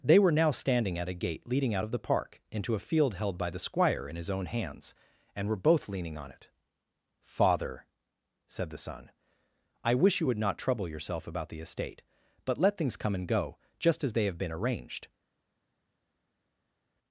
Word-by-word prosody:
They 155 +8 +9
were 195 -3 +7
now 160 +1 +5
standing 120 - +2
at 85 +1 -3
a - - -3
gate 85 -2 -4
leading 125 -2 +1
out 95 - 0
of 110 - -5
the 120 - -1
park - - -2
into 110 +2 -1
a 105 0 -5
field 150 - +3
held 100 -1 -3
by 90 -2 -2
the - - -7
Squire 70 - +2
in 75 - -9
his 85 +3 -4
own 95 -1 -2
hands, 115 -1 -3 0.4
and 100 +1 -3
were 110 - +1
both 155 - +4
leaning 85 -5 -5
on 70 -3 -9
it. 65 - -21 0.7
"Father," - - +1 0.6
said - - -3
the - - -10
son, - - -2 0.7
"I 120 +1 +4
wish 185 +7 +5
you 160 - +1
would 125 -4 +1
not 105 -3 0
trouble 110 -9 -1
yourself 80 +2 -4
about 80 -1 -5
the 80 - -10
estate, 80 - -3 0.4
but 130 -1 -1
let 200 +5 +4
things 150 - -1
come 105 -2 -1
and 90 -1 -4
go - - -1 0.2
just 170 -2 +4
as 130 - +1
they 110 -2 +2
have 90 -4 -2
been 90 -3 -3
arranged." 115 +9 -4
105 Hz, 195 wpm, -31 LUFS, 90-130 Hz, 0.7 s, They